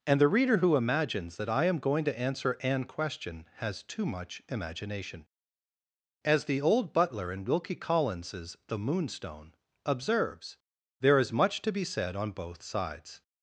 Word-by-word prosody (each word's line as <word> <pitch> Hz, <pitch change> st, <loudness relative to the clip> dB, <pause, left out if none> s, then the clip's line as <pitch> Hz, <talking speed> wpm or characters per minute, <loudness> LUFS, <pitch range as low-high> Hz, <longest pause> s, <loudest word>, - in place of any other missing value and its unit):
And 140 Hz, -1 st, +5 dB
the 145 Hz, -, +9 dB
reader 240 Hz, -, +5 dB
who 180 Hz, -4 st, +5 dB
imagines 120 Hz, -, 0 dB
that 105 Hz, +4 st, -6 dB
I 130 Hz, +8 st, +3 dB
am 180 Hz, -2 st, +3 dB
going 145 Hz, +3 st, +1 dB
to 145 Hz, -6 st, -1 dB
answer 130 Hz, 0 st, 0 dB
an 130 Hz, 0 st, +1 dB
question 105 Hz, -, -6 dB
has -, -, -5 dB
too -, -, -5 dB
much 90 Hz, 0 st, -7 dB
imagination. 90 Hz, -1 st, -7 dB, 1.0 s
As 150 Hz, 0 st, +4 dB
the 140 Hz, -2 st, 0 dB
old 180 Hz, -, +3 dB
butler 165 Hz, -, +1 dB
in 95 Hz, +1 st, -7 dB
Wilkie 175 Hz, -, 0 dB
Collins's 95 Hz, -, -2 dB
The 110 Hz, -, -3 dB
Moonstone 100 Hz, -, -4 dB, 0.3 s
observes, 145 Hz, -, -1 dB, 0.4 s
there 140 Hz, +1 st, +8 dB
is 125 Hz, -3 st, +2 dB
much 195 Hz, -, +3 dB
to 220 Hz, -, 0 dB
be 200 Hz, -1 st, -2 dB
said 90 Hz, -, -3 dB
on 105 Hz, +1 st, -3 dB
both 85 Hz, -2 st, -10 dB
sides. -, -, -6 dB
135 Hz, 160 wpm, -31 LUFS, 95-160 Hz, 1.0 s, the